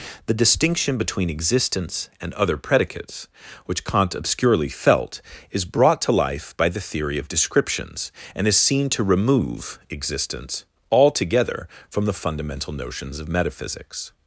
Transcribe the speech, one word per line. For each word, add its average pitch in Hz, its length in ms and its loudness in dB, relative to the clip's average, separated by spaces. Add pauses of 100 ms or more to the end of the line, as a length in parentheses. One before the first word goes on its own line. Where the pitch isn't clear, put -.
(240)
The 113 80 2
distinction 131 640 2
between 92 320 -2
existence 87 800 -2 (100)
and 85 140 -8
other 87 240 2
predicates, - 720 -2 (380)
which - 180 -4
Kant 98 320 0
obscurely 95 540 0
felt, 67 520 2 (300)
is 95 140 -2
brought 135 380 4
to - 80 0
life 71 460 0
by 85 120 2
the 95 120 -4
theory 73 360 -4
of 69 100 -6
descriptions, - 840 -2 (220)
and 104 140 2
is 104 100 4
seen 139 320 2
to - 140 0
remove" 95 760 2 (100)
existence" 69 760 -8 (260)
altogether 120 760 4 (220)
from 104 160 0
the 101 80 0
fundamental 76 580 -4
notions 67 480 -8
of 78 80 -8
metaphysics. - 840 -6 (160)